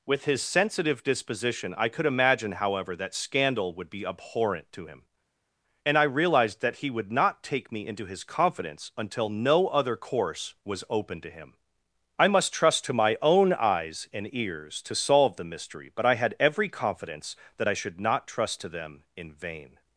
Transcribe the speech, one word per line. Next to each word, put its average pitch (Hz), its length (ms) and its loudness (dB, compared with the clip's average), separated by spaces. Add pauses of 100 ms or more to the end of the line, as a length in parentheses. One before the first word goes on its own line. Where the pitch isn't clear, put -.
With 139 200 -2
his 139 160 2
sensitive 175 640 0
disposition 113 720 -2
I 110 100 2
could 151 200 -2
imagine, 127 460 4
however, 95 420 0
that 92 180 -6
scandal 120 640 0
would 87 140 -10
be 98 160 -10
abhorrent 95 680 -2
to 85 160 -12
him, 71 180 -18 (840)
and 147 120 4
I 151 60 8
realized 139 580 2
that 120 160 -2
he 143 120 -6
would 113 220 -4
not 156 320 0
take - 300 -6
me 107 120 -6
into 107 200 -8
his 92 180 -10
confidence 95 720 -2
until 110 320 -4
no 131 400 2
other 127 300 0
course - 680 -4
was 98 260 -6
open 98 320 -4
to 82 80 -12
him. 76 260 -18 (600)
I 170 120 6
must 196 240 4
trust - 320 4
to 139 80 -4
my 113 280 4
own 185 300 6
eyes 87 640 0
and 104 200 -8
ears 82 500 -6
to 113 120 -8
solve 139 400 4
the - 80 -8
mystery, 80 500 -12
but 110 120 -2
I 123 100 6
had 113 240 0
every 156 300 2
confidence 85 680 -6 (220)
that 107 120 0
I 101 60 2
should 90 260 -6
not 113 280 0
trust - 340 -4
to 95 80 -10
them 76 360 -12 (100)
in 80 180 -12
vain. 78 460 -12 (160)